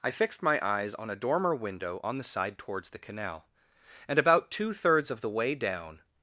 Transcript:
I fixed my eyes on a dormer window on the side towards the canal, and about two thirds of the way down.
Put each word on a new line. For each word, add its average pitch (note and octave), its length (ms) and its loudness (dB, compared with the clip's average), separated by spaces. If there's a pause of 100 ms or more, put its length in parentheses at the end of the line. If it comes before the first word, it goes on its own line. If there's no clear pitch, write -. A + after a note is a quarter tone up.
I - 60 0
fixed A3+ 320 0
my D3+ 240 4
eyes G2+ 300 0
on A2 160 -6
a G2+ 40 -2
dormer D#3+ 380 2
window F#2+ 500 -4
on B2 160 -4
the C3 40 -6
side G2+ 340 -2
towards F#2+ 340 -8
the - 80 -12
canal, G2+ 480 -8 (600)
and C#3+ 100 2
about E3 340 6
two G#3+ 220 -2
thirds D#3 380 4
of A2+ 80 -4
the A2+ 100 -2
way A#2 260 0
down. F2 460 -4 (220)